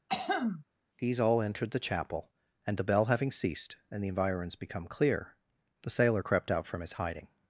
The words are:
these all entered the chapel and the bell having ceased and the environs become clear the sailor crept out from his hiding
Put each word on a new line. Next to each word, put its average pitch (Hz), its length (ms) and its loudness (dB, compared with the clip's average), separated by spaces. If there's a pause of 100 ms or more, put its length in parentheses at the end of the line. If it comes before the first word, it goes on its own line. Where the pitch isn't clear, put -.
(1000)
these 123 200 0
all 117 220 4
entered 107 300 -4
the 131 80 -2
chapel 82 500 -4 (360)
and 104 120 -2
the 98 60 -2
bell 101 220 4
having 131 260 2
ceased - 460 0 (140)
and 104 120 -6
the 98 60 -2
environs 92 460 -2
become 87 320 -10
clear - 480 -2 (480)
the - 60 -8
sailor 113 340 4
crept 92 300 0
out 85 160 2
from 87 140 -6
his 82 140 -4
hiding 85 360 -6 (200)